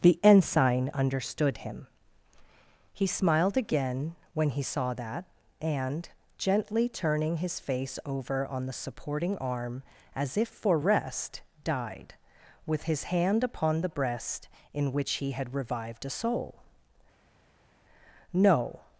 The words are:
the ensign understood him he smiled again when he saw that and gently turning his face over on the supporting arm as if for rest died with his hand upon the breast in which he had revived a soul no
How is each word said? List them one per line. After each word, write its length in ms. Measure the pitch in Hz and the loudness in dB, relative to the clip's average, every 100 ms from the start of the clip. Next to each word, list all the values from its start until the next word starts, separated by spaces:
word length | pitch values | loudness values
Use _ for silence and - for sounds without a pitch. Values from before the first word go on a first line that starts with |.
the 160 | 175 - | 6 8
ensign 640 | 208 202 - 160 131 123 127 | 8 8 8 4 4 2 0
understood 640 | 139 135 131 - - 147 127 | 0 0 0 -6 0 0 0
him 280 | - - 131 _ _ _ _ - - - - _ _ | -10 -12 -16 _ _ _ _ -20 -20 -20 -20 _ _
he 140 | - | -4
smiled 500 | 196 - 180 156 185 | -4 2 2 4 2
again 600 | 262 226 147 131 127 156 170 _ | 0 0 0 0 -2 -4 -8 _
when 160 | 156 151 | 0 0
he 140 | 127 | 0
saw 300 | 135 156 127 | -4 -2 -2
that 300 | 123 113 127 185 _ _ _ | -4 -6 -8 -10 _ _ _
and 480 | 160 143 131 151 - - _ - | -4 -2 -2 -4 -8 -20 _ -4
gently 500 | - 202 - 220 240 | 0 0 0 -2 -2
turning 480 | - 160 151 156 165 | -2 -2 0 -2 -2
his 220 | 175 - | -4 -6
face 400 | - 127 135 - | -4 -4 -4 -8
over 420 | - 135 131 135 135 | -6 -6 -4 -4 -2
on 180 | 131 | -4
the 80 | 131 | -6
supporting 640 | - - - - 147 175 202 | -8 -10 -10 -6 -4 -2 -4
arm 460 | 131 123 120 123 - - - | -4 -4 -6 -8 -12 -20 -12
as 220 | - 139 196 | -6 -4 -2
if 120 | 233 | -4
for 300 | - 214 160 | -2 0 2
rest 640 | 156 190 - - - - - _ 160 | 2 0 0 -10 -10 -14 -20 _ -4
died 480 | 135 117 - - - _ - - - - | -4 -4 -10 -16 -20 _ -20 -20 -16 -4
with 180 | 156 | -4
his 200 | - 151 | -2 -4
hand 400 | - 180 180 220 | 0 0 2 0
upon 380 | 240 - 160 156 | -2 -2 0 0
the 80 | 175 | -2
breast 580 | 147 131 120 - - - - - | -2 -2 -4 -8 -12 -14 -20 -8
in 200 | 147 143 | -2 0
which 200 | 135 139 | 0 -2
he 180 | - 139 | -4 -4
had 220 | 123 123 | -4 -4
revived 520 | 139 120 120 113 117 139 | -4 -4 -6 -6 -10 -10
a 40 | |
soul 540 | - 233 214 87 - - _ _ _ _ _ _ _ _ _ _ _ _ - - - - | -4 -2 -2 -4 -12 -20 _ _ _ _ _ _ _ _ _ _ _ _ -20 -20 -20 -4
no 520 | 180 202 139 117 - - | 4 6 6 2 -8 -20